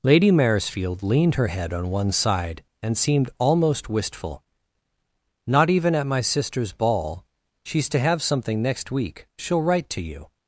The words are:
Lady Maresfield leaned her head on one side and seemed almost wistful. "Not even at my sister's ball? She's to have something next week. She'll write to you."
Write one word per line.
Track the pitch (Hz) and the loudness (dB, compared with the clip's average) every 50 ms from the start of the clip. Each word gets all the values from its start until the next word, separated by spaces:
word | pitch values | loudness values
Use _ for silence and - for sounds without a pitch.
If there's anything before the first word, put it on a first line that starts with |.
| - | 6
Lady | 131 147 170 190 208 | 6 6 6 6 6
Maresfield | 185 160 131 117 110 101 - - - 95 92 90 90 95 98 | 6 6 4 4 2 2 0 -2 -4 -4 -4 -4 -4 -4 -2
leaned | 98 117 147 170 170 - | 0 2 4 4 2 2
her | 131 123 | 2 0
head | 98 85 90 85 82 87 | 0 -2 -4 -4 -4 -4
on | 87 90 90 | -4 -4 -2
one | 92 101 101 101 92 | -2 -2 0 0 0
side | - - 113 98 92 85 85 82 - _ _ _ _ | 0 0 0 0 0 -2 -6 -8 -12 _ _ _ _
and | - 110 117 | -4 -4 -2
seemed | - - 147 147 143 131 - - | -2 0 2 2 2 0 -2 -2
almost | _ 123 135 160 170 165 156 143 - - - | _ 2 2 2 4 2 2 0 -2 -4 -4
wistful. | 107 110 101 - - - - 82 73 - _ _ _ _ _ _ _ _ _ _ _ _ _ _ _ _ _ _ _ _ _ | -2 -2 -2 -4 -8 -8 -8 -10 -10 -10 _ _ _ _ _ _ _ _ _ _ _ _ _ _ _ _ _ _ _ _ _
"Not | 120 127 143 160 160 | 2 4 4 4 4
even | 185 180 165 175 165 | 2 2 2 2 0
at | 151 139 | 0 0
my | 139 135 131 | 0 -2 -2
sister's | 117 - - 147 135 - - 127 120 95 | 0 0 -2 -2 -4 -2 -4 -4 -4 -4
ball? | - - 113 113 113 92 78 78 85 90 _ _ _ _ _ _ _ _ _ | -2 0 0 2 2 0 -2 -6 -8 -10 _ _ _ _ _ _ _ _ _
She's | - - 160 139 - | -4 -2 -2 -2 0
to | - 139 | -2 0
have | 123 160 175 160 - | 0 0 0 0 -2
something | - 151 131 - - 110 107 | -2 -2 -2 -2 -2 -2 -2
next | 113 131 135 - - - | 0 -2 -2 -4 -6 -6
week. | 131 139 117 85 - - - _ _ | -4 -4 -4 -4 -8 -14 -20 _ _
She'll | - - - 175 165 | -14 -4 -2 -2 0
write | 156 170 180 180 143 _ | 2 0 0 0 -2 _
to | - - | -8 -8
you." | 85 80 73 73 73 - _ _ _ | -8 -8 -10 -12 -14 -18 _ _ _